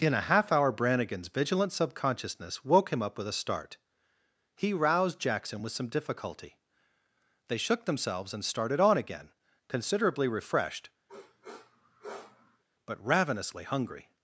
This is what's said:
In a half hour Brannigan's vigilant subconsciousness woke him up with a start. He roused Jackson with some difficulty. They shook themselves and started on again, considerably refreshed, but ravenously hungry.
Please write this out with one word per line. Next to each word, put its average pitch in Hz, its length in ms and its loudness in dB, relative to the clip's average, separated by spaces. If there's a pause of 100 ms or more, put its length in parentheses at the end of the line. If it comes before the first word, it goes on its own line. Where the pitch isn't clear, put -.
In 151 140 4
a 104 60 2
half 196 300 4
hour 143 200 4
Brannigan's 117 560 0
vigilant 180 440 0
subconsciousness - 920 -4
woke 165 260 6
him 123 120 0
up 104 160 -4
with 101 80 -4
a 101 60 -4
start. - 440 -4 (800)
He 202 160 0
roused 170 460 2
Jackson 110 440 -2
with 110 120 -6
some 127 140 -4
difficulty. 117 720 -6 (880)
They 117 100 -2
shook 233 260 0
themselves 98 480 -4
and 104 100 -8
started 123 380 -2
on 202 160 8
again, 82 360 -6 (360)
considerably 143 580 0
refreshed, 110 640 -2 (2000)
but - 180 -8
ravenously 123 600 0
hungry. 117 460 -4 (140)